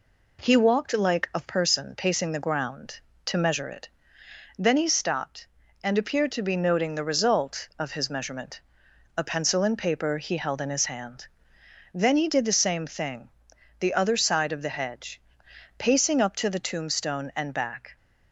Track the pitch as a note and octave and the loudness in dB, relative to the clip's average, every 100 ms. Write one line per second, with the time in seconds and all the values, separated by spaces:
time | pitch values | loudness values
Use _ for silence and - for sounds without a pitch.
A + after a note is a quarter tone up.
0 | _ _ _ - - B3+ A3+ B3 D4+ A3 | _ _ _ -4 4 6 6 4 0 2
1 | F#3+ F3 - F3 - F#3+ F3 - C#3 C3 | 2 2 0 -6 -2 0 2 0 -2 -2
2 | F#3 E3+ E3+ D#3 D#3+ D3 B2 C#3 - - | -2 0 -2 -2 0 0 -2 -6 -18 -18
3 | _ _ - F3+ E3+ D3+ C#3 A#2+ - _ | _ _ -4 2 2 0 -6 -12 -18 _
4 | _ - - - - - G3 C4+ E4 - | _ -20 -20 -20 -20 0 4 4 2 0
5 | - C3+ - - - _ _ _ G3 G3+ | 0 -4 -6 -16 -20 _ _ _ 0 0
6 | G#3+ C#4+ D4 A#3+ F#3+ F#3 F3 E3+ D#3+ D3+ | 2 0 0 0 -2 0 2 2 0 -2
7 | D3+ D3 A3+ G3+ C#3 - - - D3+ D#3 | -2 2 4 2 0 -8 -14 -8 -6 -4
8 | C3+ C#3 B2+ C3 B2+ - _ _ _ _ | -4 -6 -6 -10 -12 -16 _ _ _ _
9 | _ - D#3+ E3 D#3 F#3 G3+ A3+ F3+ D3+ | _ -6 -2 -2 0 2 2 0 -2 0
10 | D3+ D3+ - E3+ D3+ C#3 C#3+ C#3 - B2 | -2 -2 -2 -4 -2 -4 -4 -2 -4 -6
11 | A#2+ B2+ - _ _ _ - - - F3+ | -10 -14 -20 _ _ _ -20 -20 -12 2
12 | A3+ D4 D#4+ C#4+ A3 - G3 E3+ D#3+ - | 4 4 4 2 2 0 0 -2 -4 -6
13 | D3 B2 A#2 _ _ _ - _ F#3 F#3+ | -6 -8 -16 _ _ _ -20 _ 0 2
14 | F#3+ A3+ - D#3+ D3+ D3 D3 D3 B2+ A#2+ | 2 2 2 2 0 -4 -6 -6 -6 -8
15 | - - _ _ _ - - _ A3+ C4+ | -14 -16 _ _ _ -20 -20 _ 4 4
16 | - D4 G3 - G#3+ F#3 - F3 D#3+ - | 4 4 2 2 -2 -2 -4 -6 -4 -4
17 | D#3 C#3 C#3 - C#3+ C#3 A#2 A#2+ - - | -2 -4 -4 -6 -4 -4 -4 -6 -16 -20
18 | _ _ _ | _ _ _